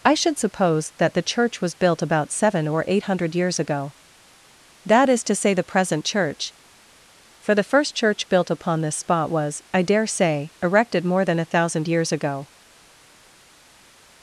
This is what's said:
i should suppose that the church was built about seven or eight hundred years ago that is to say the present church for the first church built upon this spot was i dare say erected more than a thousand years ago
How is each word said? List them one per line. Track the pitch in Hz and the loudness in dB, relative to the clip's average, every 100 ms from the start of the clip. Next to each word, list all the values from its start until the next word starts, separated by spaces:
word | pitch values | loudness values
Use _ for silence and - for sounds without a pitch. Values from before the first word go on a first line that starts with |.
i | 240 | 2
should | 302 339 294 | 2 0 -2
suppose | 208 - 185 156 156 - | -6 0 0 0 -4 -2
that | 165 | -2
the | 180 | 0
church | - - 240 - | -4 -2 -2 -2
was | 180 | -6
built | - 180 165 | 0 0 0
about | 156 160 143 | 0 -2 -2
seven | - 214 175 151 | 0 0 0 -2
or | 160 - | -2 0
eight | 190 | -2
hundred | 202 185 170 | -2 -4 -2
years | 175 180 170 | -2 -2 -2
ago | 151 143 139 - - - - - - - - - | -4 -4 -6 -14 -20 -20 -20 -20 -20 -20 -20 -16
that | 190 220 269 | 2 4 6
is | 247 | 2
to | - | 0
say | 202 208 | 0 2
the | 185 | 0
present | 165 196 190 156 | 0 0 0 -2
church | - 214 160 139 - - - - - - - - - - | -2 -2 -2 -4 -12 -14 -20 -20 -20 -20 -20 -20 -20 -10
for | - | 0
the | 208 190 | 0 2
first | 269 294 - | 0 0 0
church | 220 208 - | 0 -2 2
built | 185 170 | 2 2
upon | 165 - 160 | -4 -2 -2
this | 151 | -2
spot | - - 170 147 | -4 -2 0 0
was | 160 147 - - | -2 -2 -6 -2
i | 185 | -2
dare | 180 208 220 | 2 2 0
say | - 180 147 147 - | 0 0 0 -6 -4
erected | 180 202 233 180 | 2 2 2 0
more | 175 185 | 0 0
than | 190 165 | 0 0
a | 165 | 0
thousand | 175 170 170 156 | 0 0 -2 -2
years | 165 160 | -2 0
ago | 156 151 139 - - - - - - - - - - _ - - - - _ - - | -2 -4 -6 -10 -20 -20 -20 -20 -20 -20 -20 -20 -20 _ -20 -20 -20 -20 _ -20 -20